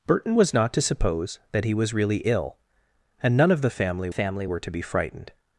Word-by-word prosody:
Burton 225 Hz, +1 st, +2 dB
was 210 Hz, -10 st, +5 dB
not 110 Hz, -1 st, +3 dB
to -, -, +2 dB
suppose 80 Hz, 0 st, -2 dB
that -, -, -1 dB
he 110 Hz, -, 0 dB
was 110 Hz, +1 st, -1 dB
really 105 Hz, -1 st, +1 dB
ill, 110 Hz, -10 st, -1 dB, 0.6 s
and 125 Hz, -1 st, +3 dB
none 155 Hz, +7 st, +7 dB
of 160 Hz, -6 st, +2 dB
the 125 Hz, -, +2 dB
family 90 Hz, -4 st, -3 dB
family 100 Hz, +1 st, -3 dB
were 90 Hz, -2 st, -4 dB
to 95 Hz, -, -9 dB
be 85 Hz, 0 st, -6 dB
frightened. -, -, -5 dB
105 Hz, 215 wpm, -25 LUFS, 95-125 Hz, 0.6 s, none